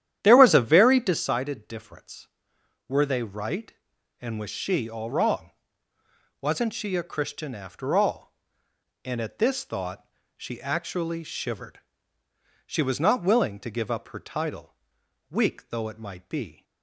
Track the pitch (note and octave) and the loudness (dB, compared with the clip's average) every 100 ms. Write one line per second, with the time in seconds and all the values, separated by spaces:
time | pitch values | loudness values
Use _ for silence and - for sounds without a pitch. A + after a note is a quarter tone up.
0 | _ _ G3+ B3+ B3 C#3+ A2+ D#3+ A#3+ C4 | _ _ 8 10 10 8 8 6 8 4
1 | A#3+ E3 - B2 C3+ A#2+ - A2+ - D2+ | 2 -2 0 -2 -2 -8 -8 -12 -12 -20
2 | - - - _ _ _ _ _ _ C3+ | -20 -20 -20 _ _ _ _ _ _ 0
3 | C#3+ B2+ A2+ G2 G#2+ F3+ A3 _ _ _ | 2 0 -2 -6 -4 -6 -8 _ _ _
4 | _ _ B2 A2 G#2 - - F3 A2 A2+ | _ _ -6 -4 -6 -8 -2 -2 -2 -8
5 | A2+ C#3+ A3 D3+ E2+ _ _ _ _ _ | -4 0 0 -2 -6 _ _ _ _ _
6 | _ _ _ _ C#3+ D#3+ A#3 - G#3 F3+ | _ _ _ _ -4 -2 -2 -4 -4 -4
7 | - - C#3+ - D3 A2 F#2 - C3 F3+ | -4 -4 -4 -6 -10 -8 -12 -8 -2 2
8 | G#3 - _ _ _ _ _ _ _ _ | 0 -2 _ _ _ _ _ _ _ _
9 | C3 A#2+ A2 - B3 - - G#2+ F2+ F#2 | -8 -4 -4 0 -2 -2 -6 -6 -6 -8
10 | _ _ _ _ - A#2+ C#3 D#3+ - F3+ | _ _ _ _ -12 -10 -6 -6 -4 -6
11 | E3 E3 E3 - - G#2 A2+ - _ _ | -6 -8 -10 -8 -6 -8 -10 -20 _ _
12 | _ _ _ _ _ _ _ - C3+ B2 | _ _ _ _ _ _ _ -2 -2 2
13 | E3+ A#3+ F3 A#3 C3 G2+ A#2+ G#2+ A2 A2+ | 2 2 2 2 2 -4 -8 -6 -4 -4
14 | - G#2 - D#3 D#3+ F#2 - _ _ _ | -6 -14 -8 -6 -6 -8 -16 _ _ _
15 | _ _ _ F3+ G3 - _ A#2 A2 G#2+ | _ _ _ -2 -2 -2 _ -6 -6 -8
16 | G#2+ F#2 _ D#3 F#2+ D#2+ _ _ | -12 -12 _ -8 -8 -12 _ _